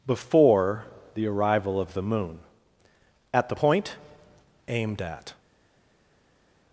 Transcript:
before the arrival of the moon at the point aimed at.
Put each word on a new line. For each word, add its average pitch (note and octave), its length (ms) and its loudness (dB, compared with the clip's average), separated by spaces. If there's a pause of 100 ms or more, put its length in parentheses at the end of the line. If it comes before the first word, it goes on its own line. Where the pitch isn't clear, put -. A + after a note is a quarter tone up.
before A2 760 4 (300)
the A2 120 -4
arrival G2+ 520 0
of E2+ 140 -6
the F#2+ 80 -4
moon F#2+ 380 -4 (920)
at B2 160 0
the A2 60 -4
point D3+ 460 0 (720)
aimed A2 340 -6
at. E2 320 -12 (1400)